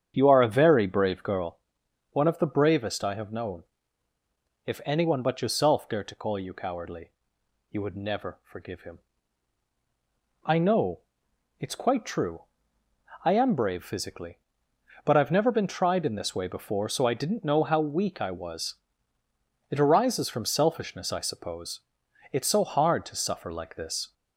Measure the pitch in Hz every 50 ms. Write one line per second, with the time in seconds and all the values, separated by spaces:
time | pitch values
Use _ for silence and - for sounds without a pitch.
0 | _ _ _ 131 131 143 139 131 123 113 101 127 151 170 156 127 104 95 92 104
1 | 98 95 92 - - - 101 92 87 82 - _ _ _ _ _ _ _ _ _
2 | _ _ _ 143 147 165 160 - 175 147 - 139 147 156 165 143 110 98 - -
3 | - 101 101 107 107 101 107 113 117 107 90 82 - _ _ _ _ _ _ _
4 | _ _ _ _ _ _ _ _ _ _ _ _ _ - 117 - - - 147 160
5 | 170 165 156 131 120 131 123 - 131 107 - - 143 151 143 - - _ 117 104
6 | 95 - - _ - 110 104 98 95 92 90 - - 92 90 87 85 85 85 85
7 | 85 _ _ _ _ _ _ _ _ _ _ _ _ _ - 104 101 104 90 101
8 | 101 104 104 98 - 92 82 _ _ _ - 95 - - 90 - - 85 85 -
9 | _ _ _ _ _ _ _ _ _ _ _ _ _ _ _ _ _ _ _ _
10 | _ _ _ _ _ _ _ _ _ - 160 165 170 190 226 202 120 90 85 -
11 | _ _ _ _ _ _ _ _ _ _ _ _ - - - - - 233 277 269
12 | - - - 165 120 87 82 82 - _ _ _ _ _ _ _ _ _ _ _
13 | _ _ - - - 165 190 220 262 262 196 127 113 98 90 90 - - - 92
14 | - 107 - - 85 85 87 _ _ _ _ _ _ _ _ _ _ _ - -
15 | _ - 180 156 139 - 160 196 214 247 214 233 202 185 - - 185 175 185 190
16 | 170 135 107 101 92 - - 101 92 90 - 92 - - 110 98 104 107 - -
17 | 135 120 120 117 143 156 226 240 - 147 147 156 151 135 160 156 156 147 143 170
18 | 208 190 - - 107 95 90 87 87 85 82 85 - - - _ _ _ _ _
19 | _ _ _ _ _ _ _ _ _ _ _ _ _ _ 143 135 147 143 160 190
20 | 247 262 - - 135 - - 120 104 - - - 147 165 160 - 104 - - 92
21 | 95 - 98 87 - - - _ - 87 82 85 85 - - - _ _ _ _
22 | _ _ _ _ - - - 135 - - - 208 185 - - 139 151 170 156 110
23 | 90 - - - - - 90 - - 87 82 82 82 - - - 82 - - -
24 | - - _ _ _ _ _